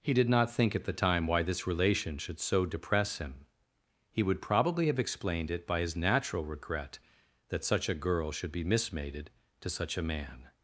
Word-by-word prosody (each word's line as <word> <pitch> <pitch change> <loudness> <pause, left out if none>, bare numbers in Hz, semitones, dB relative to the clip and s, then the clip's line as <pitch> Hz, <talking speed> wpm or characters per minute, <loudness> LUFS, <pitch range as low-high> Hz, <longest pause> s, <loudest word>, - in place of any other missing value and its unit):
He 145 - +1
did 125 -1 +5
not 120 -1 +5
think 120 -3 +2
at - - -2
the - - -2
time 90 -3 +2
why 85 0 +3
this 90 +2 -3
relation 90 -3 +2
should 80 +3 -7
so 95 -1 +2
depress 100 +5 0
him. 70 -3 -10 0.7
He 110 - +1
would 95 -1 0
probably 170 +9 +3
have 145 -4 +2
explained 85 -8 -2
it 85 0 -5
by 85 -1 +1
his 85 -1 -2
natural 85 -2 +2
regret 75 -1 -7 0.5
that - - -3
such - - +1
a - - +2
girl 80 -1 -1
should 75 +2 -5
be 85 -1 -4
mismated 75 -8 -1 0.3
to - - -6
such - - -3
a - - 0
man. 70 -6 -6
85 Hz, 200 wpm, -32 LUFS, 80-105 Hz, 0.7 s, did